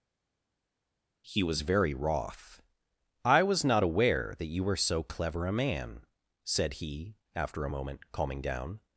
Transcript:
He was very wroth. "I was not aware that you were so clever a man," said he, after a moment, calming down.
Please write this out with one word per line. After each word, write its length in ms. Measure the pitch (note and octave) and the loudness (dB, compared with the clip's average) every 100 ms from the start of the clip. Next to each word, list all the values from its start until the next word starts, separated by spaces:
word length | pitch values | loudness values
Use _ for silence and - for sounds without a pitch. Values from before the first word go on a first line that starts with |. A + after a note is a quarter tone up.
| _ _ _ _ _ _ _ _ _ _ _ _ - | _ _ _ _ _ _ _ _ _ _ _ _ -4
He 140 | G#2 | 0
was 200 | F2 D#2 | 0 0
very 340 | D#2 G2 F2 C2 | 2 2 2 0
wroth. 680 | D2+ D2+ A1 - - - _ _ _ _ _ _ | 0 0 -2 -12 -20 -20 _ _ _ _ _ _
"I 200 | A#2+ D3 | 4 4
was 200 | F#3+ F#3 | 4 2
not 200 | C#3 A2 | 4 4
aware 520 | F#2 E2 A#2+ D2 A1 - | 4 4 4 2 -2 -8
that 80 | E2 | -4
you 180 | E2+ | -2
were 140 | F#2+ F#2+ | 0 0
so 240 | - E2 | 0 0
clever 440 | D#2+ - E2 E2 F2+ | -2 -4 -4 -2 -2
a 60 | |
man," 540 | G#2+ C3+ D2 A#2+ - - _ _ _ | 0 -2 -2 -6 -12 -18 _ _ _
said 300 | - - D#2 | -4 0 0
he, 400 | - D#2+ D2 F#2 A2 _ - | -2 -6 -6 -10 -14 _ -6
after 300 | D2 D#2+ C#2+ | -4 -4 -4
a 40 | |
moment, 440 | C#2 C#2 C#2 - | -4 -6 -8 -10
calming 280 | - C#2+ C2+ | -4 -2 -2
down. 380 | C2+ B1+ C2+ G#2+ _ | -4 -4 -6 -10 _